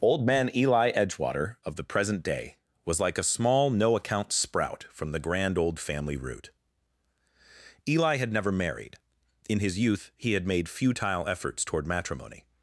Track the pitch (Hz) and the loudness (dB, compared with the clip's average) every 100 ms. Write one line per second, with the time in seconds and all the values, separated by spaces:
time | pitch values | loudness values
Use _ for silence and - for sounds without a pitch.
0 | 113 156 120 135 127 120 135 117 120 - | 4 4 2 2 2 2 4 4 4 2
1 | 101 - 64 67 87 - - 78 67 104 | 0 0 -2 -2 -4 -6 -10 -10 -4 -2
2 | 101 101 76 65 57 _ _ _ - 85 | 0 -2 -2 -4 -6 _ _ _ -4 0
3 | 92 87 92 - 117 135 143 107 113 110 | 0 0 -2 0 2 4 4 4 4 4
4 | - 104 101 - - 87 73 - - - | 0 -4 -2 -4 -2 -2 -2 -6 -14 -10
5 | 78 76 80 92 95 90 85 82 - 73 | -6 -4 -2 0 0 2 0 -2 -6 -4
6 | 73 71 64 55 - _ _ _ _ _ | -4 -6 -8 -10 -16 _ _ _ _ _
7 | _ _ _ _ - - - - - 160 | _ _ _ _ -20 -20 -20 -10 0 2
8 | 165 139 123 107 101 95 87 57 53 - | 2 2 0 0 2 2 0 -4 -12 -20
9 | _ _ _ _ - 104 101 90 117 101 | _ _ _ _ -2 2 2 2 2 2
10 | - _ 120 98 90 90 82 - 127 120 | -4 _ -2 0 2 0 0 0 0 0
11 | 101 92 92 92 65 - - 80 73 87 | -2 -2 -2 -4 -6 -6 -4 -4 -2 -4
12 | - 65 57 - _ _ | -4 -10 -10 -18 _ _